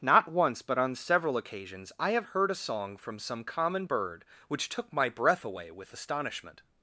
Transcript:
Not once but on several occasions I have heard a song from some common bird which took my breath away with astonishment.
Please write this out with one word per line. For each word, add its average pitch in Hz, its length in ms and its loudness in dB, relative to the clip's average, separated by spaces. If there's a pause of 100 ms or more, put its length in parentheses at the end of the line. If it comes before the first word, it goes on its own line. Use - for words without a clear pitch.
Not 156 300 6
once 160 320 2
but 127 160 0
on 127 160 2
several 165 420 2
occasions 95 600 -8
I 180 120 0
have 226 220 -2
heard 190 160 2
a 190 60 -2
song 101 420 -4
from 107 220 -10
some 117 240 -6
common 180 420 -2
bird 101 400 -2 (240)
which - 220 -4
took - 240 -8
my 135 160 2
breath 139 340 2
away 92 280 -8
with 92 220 -14
astonishment. 131 720 -8 (200)